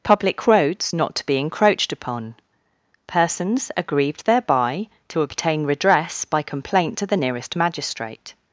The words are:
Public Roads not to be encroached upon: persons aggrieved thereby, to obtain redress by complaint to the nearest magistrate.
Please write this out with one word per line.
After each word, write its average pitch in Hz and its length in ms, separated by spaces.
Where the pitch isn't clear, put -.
Public - 440
Roads 180 480
not 160 240
to - 100
be 139 100
encroached 160 540
upon: 117 440
persons 185 680
aggrieved 143 500
thereby, 156 640
to 160 140
obtain 156 420
redress 160 600
by 151 160
complaint 160 560
to 202 80
the 196 100
nearest 127 420
magistrate. 147 800